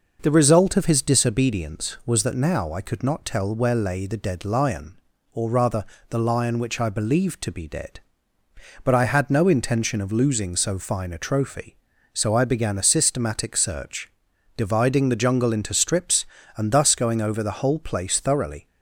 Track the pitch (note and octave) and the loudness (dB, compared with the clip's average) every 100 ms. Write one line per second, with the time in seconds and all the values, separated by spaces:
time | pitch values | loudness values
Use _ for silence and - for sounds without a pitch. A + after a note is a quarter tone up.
0 | _ _ D#3+ D#3+ C#3 E3 F#3+ G3+ - C#3+ | _ _ 4 6 8 8 6 2 2 0
1 | - C3+ C3 A2+ C3 G#2 D#2 D#2 - - | 2 2 2 2 0 -2 -8 -10 -10 -8
2 | - A#2 B2 A#2+ D3 E3 G2+ E2+ - A#2+ | -2 0 0 -2 0 0 -4 -6 -8 -4
3 | B2+ D#3+ - A2 G2 A2 A#2+ A#2+ G2 F#2 | -4 -4 -4 -4 -4 -2 0 0 -2 -4
4 | F#2+ A2 G2+ F2+ G2 A#2 C#3+ D#2+ E2 - | -6 -6 -6 -6 -2 0 0 -2 -10 -20
5 | _ _ _ - A2+ B2 B2 A2 - - | _ _ _ -6 0 2 2 0 -6 -16
6 | _ A#2 A2+ A#2+ A#2+ A#2 A#2 - A2+ G2 | _ -2 0 0 0 -2 -4 -2 -2 -2
7 | A2 D#3 F#3+ - - F2+ D#2 D2+ - - | 0 0 0 -4 -10 -8 -10 -10 -10 -16
8 | _ _ _ _ _ - - - - B2 | _ _ _ _ _ -20 -20 -4 2 2
9 | A2+ C3 C3+ C#3 F#3+ C#3 - A2+ A2 A2 | 4 0 2 2 4 2 2 -2 -2 -4
10 | F#2+ A2 C#3 A#2 F#2+ F2 - F#2+ - G2 | -2 2 2 2 -2 -2 -2 -4 -4 -4
11 | F#2 E2 - C#3 C3+ - - _ _ _ | -4 -8 -2 -2 -2 -6 -16 _ _ _
12 | _ - A2 A2+ B2+ B2 A2+ G2 - D#3+ | _ -4 0 2 2 0 0 0 2 2
13 | - B2+ A2+ - A2 - - D2 C2+ - | 2 0 -2 -2 -4 -4 -4 -4 -8 -12
14 | - _ _ _ _ - G2+ A2 B2+ C3+ | -14 _ _ _ _ -6 0 2 2 2
15 | C3+ A2+ B2 B2+ A#2+ A2 G2+ - - E3+ | 0 2 2 2 2 0 -2 -2 0 -2
16 | - - - - - - G#2+ C#3 C#3+ - | 0 -2 -2 -18 -18 -6 2 4 4 2
17 | A#2+ A2+ G#2+ A2 G#2 - C3+ D#3 - F#2+ | 0 0 -2 -2 -4 -2 -2 -2 -2 -6
18 | F#2 - - C#3+ D#2+ D2 _ _ | -2 -2 0 0 -2 -8 _ _